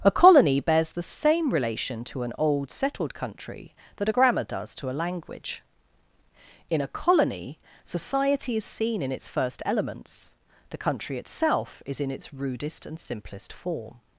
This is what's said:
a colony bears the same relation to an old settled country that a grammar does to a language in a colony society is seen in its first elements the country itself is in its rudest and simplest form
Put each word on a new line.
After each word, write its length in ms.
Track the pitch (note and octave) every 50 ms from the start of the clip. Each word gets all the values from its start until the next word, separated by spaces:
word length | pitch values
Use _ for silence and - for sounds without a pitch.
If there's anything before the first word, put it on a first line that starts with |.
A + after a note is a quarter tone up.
| -
a 60 | G3
colony 500 | - - - F#4 F4+ D4 G3+ C#3+ C3+ C#3
bears 340 | - - D#3+ D#3+ E3 - -
the 100 | F3+ F3
same 480 | - - - - D4+ D#4+ E4+ E4 C#4
relation 520 | F#3+ C#3+ B2 A#2 A2 A2+ - - B2 A2 A#2+
to 180 | - - C3+ B2
an 100 | A#2+ -
old 340 | - D3+ D3+ D3 C#3+ C#3 -
settled 420 | - - - C#4+ - - E3+ C3+ -
country 580 | - C#3 A2 G2+ - - - G#2+ G#2 G#2+ - _ - - - -
that 120 | - -
a 40 | G#3+
grammar 340 | G#3 B3 C4 B3+ G#3+ D3 A2+
does 280 | - A2+ G2 G#2 - -
to 140 | - - B2+
a 20 |
language 720 | C3 D3 E3 F3 F#3 F3 - - - - - - - - _ _ _ _ _ _ _ _ _ _ _ _ _ _ _ _ - - - - _ _
in 100 | E3 D3
a 80 | C#3
colony 720 | - - - - F4 F#4 E4+ G#3 C#3 G2+ F2+ E2+ A#2 D#3 _ _ - - - _
society 720 | - - E3+ - - - C4+ C#4 C#4 C#4+ C#4 - B3+ A#3
is 80 | A3 G#3+
seen 380 | - - - A3 A#3 A#3 G3
in 100 | D3 C3
its 160 | C3+ - -
first 340 | - - D3+ C3 B2+ - - -
elements 680 | - A3+ A#3 D#3+ A#2 - - - - - - - - - _ _ _ _ _ _ _
the 80 | -
country 400 | - - E3 C#3 A2 - - C#3
itself 640 | B2 - - - - D#4+ D#4 G#3+ B2 A#2+ - - - -
is 140 | - C3+ -
in 120 | C#3+ C3+
its 220 | C3+ - - - -
rudest 520 | C3 C#3 C3+ B2+ B2 D3 D#3 - - -
and 140 | D3+ D#3 D#3
simplest 520 | - - A#2 G#2+ - - - G2 - -
form 440 | - - - F3+ E3+ B2+ G#2+ G#2+ - - _ _ _